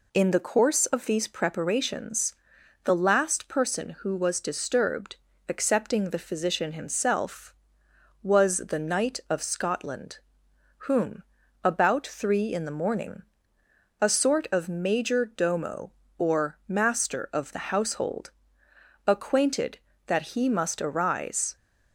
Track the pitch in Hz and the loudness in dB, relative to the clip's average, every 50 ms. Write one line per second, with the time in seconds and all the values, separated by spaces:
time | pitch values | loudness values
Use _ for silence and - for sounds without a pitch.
0 | _ _ - 196 190 190 180 175 - - - 240 226 294 302 - - - - 240 | _ _ 2 2 4 4 4 2 0 2 4 4 4 4 4 2 0 0 -2 -2
1 | - - 220 220 214 - - - - 170 - 185 165 170 202 262 262 - - - | 0 0 0 0 -2 -4 -4 -4 -4 -2 -2 -2 0 0 0 0 0 -2 -6 -8
2 | - - - - - - - _ _ _ _ - - _ _ _ _ - 185 170 | -8 -6 -4 -4 -4 -4 -6 _ _ _ _ -20 -20 _ _ _ _ 2 2 4
3 | 180 190 202 240 302 311 - - - _ - 277 254 - - - 160 165 160 - | 4 4 4 4 2 0 -4 -6 -4 _ 0 0 0 0 -2 -6 -8 -8 -12 -6
4 | - 196 190 180 180 175 175 - - 156 147 - - - - 247 220 180 76 - | -4 -4 -2 0 0 0 0 -2 -4 -6 -6 -4 -4 0 2 2 2 2 -2 -4
5 | 196 - - _ _ _ _ _ _ - 170 - - - 220 214 220 - 240 220 | -8 -12 -20 _ _ _ _ _ _ -8 -4 -2 2 2 2 2 2 0 0 0
6 | 196 180 180 165 - - 175 156 165 180 - - 165 156 156 160 - - - - | 0 0 -4 -6 -4 -6 -6 -2 -2 -2 -2 -2 -4 -6 -6 -10 -8 -6 -6 -2
7 | - 247 220 - 101 - - - - - _ _ _ _ _ _ _ _ _ _ | 0 0 0 0 -2 -6 -8 -16 -20 -20 _ _ _ _ _ _ _ _ _ _
8 | _ _ _ _ - 190 196 202 196 190 180 - - 175 - 156 156 156 175 190 | _ _ _ _ 0 4 6 6 6 6 2 -2 -4 -4 -4 -4 -2 0 0 0
9 | 226 262 262 - _ _ 160 151 - - - - - 175 180 - - 151 131 - | 0 -2 -4 -8 _ _ -2 -2 -2 -6 -4 -2 -2 -2 -2 -4 -6 -10 -10 -10
10 | - - - - _ _ _ _ _ _ _ _ _ _ _ _ - - 269 247 | -12 -16 -18 -20 _ _ _ _ _ _ _ _ _ _ _ _ -2 2 2 2
11 | 170 - - - - _ _ _ _ _ _ _ - 185 175 185 180 180 226 294 | 2 0 -6 -14 -18 _ _ _ _ _ _ _ 0 0 4 4 4 4 4 2
12 | - - - - - 202 202 202 214 220 202 175 160 151 147 151 165 202 233 185 | -2 -8 -10 -4 0 2 2 2 2 0 -2 -4 -4 -4 -4 -2 -2 -2 -2 -2
13 | - - - - - _ _ _ _ _ _ _ _ _ _ _ _ _ _ _ | -6 -8 -12 -16 -18 _ _ _ _ _ _ _ _ _ _ _ _ _ _ _
14 | 208 208 - - - 262 294 311 302 - - 180 165 185 175 175 175 190 208 240 | 0 2 2 2 4 4 2 2 0 0 -2 -2 -2 -2 -6 -2 0 0 0 0
15 | 233 240 247 247 240 226 240 - 175 175 175 170 160 - - - - - _ _ | 0 0 0 0 0 -2 _ 0 0 2 2 0 -2 -6 -8 -10 -12 -12 _ _
16 | _ _ _ - 175 165 160 156 151 147 - _ _ - 185 202 214 233 240 - | _ _ _ 0 2 2 4 2 2 -2 -4 _ _ -4 0 2 2 2 2 0
17 | - - - 131 - - - 147 139 - - - - - - 196 220 220 - - | -2 -2 -4 -6 -6 -4 -4 -4 -4 -4 -10 -10 -6 -2 0 0 0 -2 -2 -4
18 | 135 - - - - - _ _ _ _ _ _ _ _ _ - - - _ _ | -4 -4 -4 -6 -10 -14 _ _ _ _ _ _ _ _ _ -20 -20 -20 _ _
19 | _ - 202 202 - - - 262 285 277 269 - - - - _ _ _ _ _ | _ 2 2 2 2 2 2 4 4 2 2 0 -4 -4 -6 _ _ _ _ _
20 | _ - 180 160 156 - - 240 247 262 233 175 165 170 - - 175 147 139 160 | _ -2 -2 -2 -2 -4 -2 0 2 2 2 2 0 -2 -4 -4 -6 -4 0 0
21 | 175 180 147 92 73 - - - - - - _ _ _ _ _ _ _ | 0 0 0 -2 -4 -4 -4 -4 -4 -4 -6 _ _ _ _ _ _ _